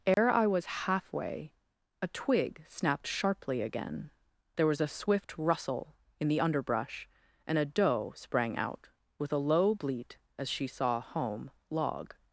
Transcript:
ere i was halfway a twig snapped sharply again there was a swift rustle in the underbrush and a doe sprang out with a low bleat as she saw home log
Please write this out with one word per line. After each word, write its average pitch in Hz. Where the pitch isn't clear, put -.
ere 202
i 226
was 185
halfway -
a 180
twig -
snapped -
sharply 139
again 113
there 160
was 156
a 151
swift -
rustle 156
in 151
the 151
underbrush 139
and 160
a 151
doe 143
sprang 117
out -
with 147
a 147
low 165
bleat 135
as 135
she -
saw 120
home 120
log 143